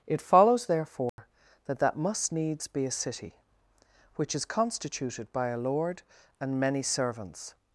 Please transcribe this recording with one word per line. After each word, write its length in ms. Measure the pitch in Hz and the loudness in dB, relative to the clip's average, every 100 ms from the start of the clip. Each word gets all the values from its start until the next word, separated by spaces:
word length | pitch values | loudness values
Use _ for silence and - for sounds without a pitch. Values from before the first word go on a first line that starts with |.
| - | -4
It 140 | 156 | -6
follows 460 | - 185 214 240 - | 6 8 10 6 2
therefore 600 | 160 156 - 123 - - _ _ _ - | 0 0 -4 -6 -6 -20 _ _ _ -8
that 140 | 135 | 0
that 160 | 139 - | 0 2
must 380 | 175 214 - | -4 -2 -4
needs 360 | 165 160 156 - | -2 -4 -4 -6
be 180 | 147 131 | -4 -4
a 60 | |
city, 460 | - - - 90 _ _ _ _ _ _ _ _ - | -4 -6 -8 -12 _ _ _ _ _ _ _ _ -6
which 200 | 147 | -4
is 100 | 147 | -4
constituted 880 | - - 233 - 147 - 127 117 110 | -2 0 0 -2 -8 -6 -6 -6 -6
by 160 | 135 123 | -4 -2
a 100 | 120 | -2
lord 440 | 123 143 170 180 _ - _ _ | -2 0 -2 -6 _ -20 _ _
and 200 | 135 135 | -4 0
many 220 | 135 139 | 0 0
servants. 760 | 131 - 127 117 95 76 - _ _ | -2 0 0 -2 -12 -14 -18 _ _